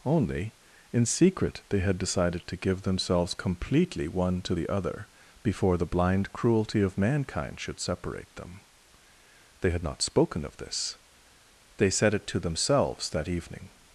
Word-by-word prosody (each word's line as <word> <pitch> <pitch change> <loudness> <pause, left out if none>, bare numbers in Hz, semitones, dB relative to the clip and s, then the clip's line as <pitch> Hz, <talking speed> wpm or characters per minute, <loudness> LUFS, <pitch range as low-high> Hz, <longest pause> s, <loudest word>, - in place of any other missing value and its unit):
Only, 90 +12 0 0.4
in 120 -1 +4
secret 170 +10 +3
they 100 - +2
had 95 0 +1
decided 90 -2 0
to 90 - -7
give 95 +1 -1
themselves 95 -2 +1
completely 135 - 0
one 90 0 -1
to 95 - -1
the 85 - -2
other 100 -1 -3 0.3
before 95 -2 +2
the 90 - -1
blind 90 +2 +1
cruelty 110 -2 +2
of 95 -1 +1
mankind 135 +8 -1
should - - -8
separate - - -6
them. 95 0 -15 1.0
They 95 - +3
had 85 0 -3
not 75 -7 -5
spoken - - +2
of - - -11
this. - - -3 0.8
They 100 - +5
said 105 +2 +4
it 100 - -3
to - - -1
themselves 80 -2 +1
that - - -3
evening. 85 -1 -7
95 Hz, 155 wpm, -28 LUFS, 90-105 Hz, 1.0 s, They